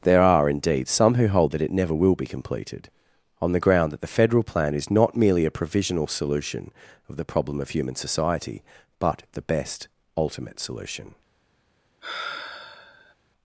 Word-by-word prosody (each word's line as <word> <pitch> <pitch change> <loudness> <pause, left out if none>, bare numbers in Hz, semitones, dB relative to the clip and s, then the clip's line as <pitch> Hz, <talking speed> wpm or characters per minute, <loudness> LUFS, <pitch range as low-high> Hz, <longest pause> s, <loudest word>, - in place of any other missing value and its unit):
There 90 0 +7
are, 90 -6 +6
indeed, 70 -2 -1
some 110 +1 +5
who 120 -2 +3
hold 85 -7 +3
that 80 - -4
it 80 - -1
never 90 -3 0
will 90 +4 +4
be - - -6
completed, 65 0 -9 0.5
on 85 +2 0
the 90 - +2
ground 85 -4 +4
that 75 - -12
the - - -9
federal 115 0 +4
plan 75 -9 -2
is 70 +7 -4
not 110 +2 +4
merely 95 -7 +4
a 80 - +1
provisional 85 -1 -2
solution 75 0 -4 0.4
of - - -13
the - - -7
problem 70 0 -3
of 70 - -6
human 65 0 -4
society, 80 -1 -3 0.4
but - - -1
the - - -10
best - - -4 0.3
ultimate 80 -3 -5
solution." - - -9
85 Hz, 160 wpm, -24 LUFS, 75-95 Hz, 0.5 s, There